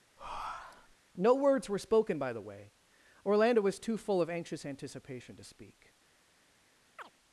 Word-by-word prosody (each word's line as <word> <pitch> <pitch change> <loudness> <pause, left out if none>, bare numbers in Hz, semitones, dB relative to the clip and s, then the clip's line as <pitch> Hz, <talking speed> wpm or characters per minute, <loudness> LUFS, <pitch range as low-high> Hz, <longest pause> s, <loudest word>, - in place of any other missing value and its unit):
No 220 +7 +6
words 275 -2 +2
were 200 -1 -2
spoken 220 -2 +2
by 130 -3 -4
the 115 - -9
way. 105 0 -17 0.5
Orlando 220 +3 +5
was 195 -2 0
too 225 -1 -4
full 200 -3 -1
of 165 - -2
anxious 170 -2 -8
anticipation 135 -3 -13
to - - -21
speak. - - -22
190 Hz, 130 wpm, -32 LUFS, 140-220 Hz, 0.5 s, No